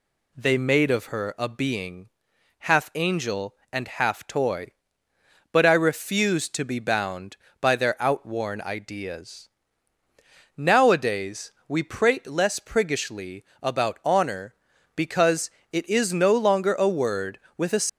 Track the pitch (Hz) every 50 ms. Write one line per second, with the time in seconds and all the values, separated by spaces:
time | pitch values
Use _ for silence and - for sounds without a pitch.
0 | _ _ _ _ _ _ _ 131 120 135 131 127 131 131 135 147 151 135 127 113
1 | - - - 110 101 101 - - 120 120 117 - 135 139 123 101 92 92 90 90
2 | 95 _ _ _ _ _ _ _ _ _ _ _ - - 165 151 - - _ 156
3 | 165 180 185 170 127 117 101 98 98 104 _ _ _ _ - 131 123 - - -
4 | 127 113 110 - - - - 143 135 120 95 87 90 - _ _ _ _ _ _
5 | _ _ _ _ _ _ _ _ _ _ - 165 165 165 165 165 160 160 151 -
6 | - - 196 202 208 208 185 156 - - - - 143 123 123 123 113 117 113 107
7 | 101 95 92 92 92 98 - _ _ _ _ _ - 131 127 120 123 120 117 -
8 | 120 135 143 - _ 113 110 113 110 104 101 104 - 98 104 107 104 - 104 101
9 | 98 92 85 82 85 - - - - _ _ _ _ _ _ _ _ _ _ _
10 | _ _ _ _ _ _ _ - _ _ _ - 143 160 208 254 269 247 190 160
11 | - 117 104 101 98 98 104 - - - _ _ _ - 143 160 156 _ - -
12 | 220 233 262 269 _ - 143 165 185 202 - - _ - - 226 214 156 147 -
13 | - - 113 101 95 92 92 98 _ _ _ _ - 135 120 131 120 113 - _
14 | _ 151 175 196 180 135 101 92 95 113 _ _ _ _ _ _ _ _ _ -
15 | 165 - - 185 170 165 165 160 - - _ _ _ _ - 170 165 - 202 233
16 | 240 185 180 175 180 196 214 240 220 208 196 190 185 196 196 - 196 196 190 147
17 | 127 113 104 98 98 95 101 _ _ _ _ - 165 180 - 214 - - _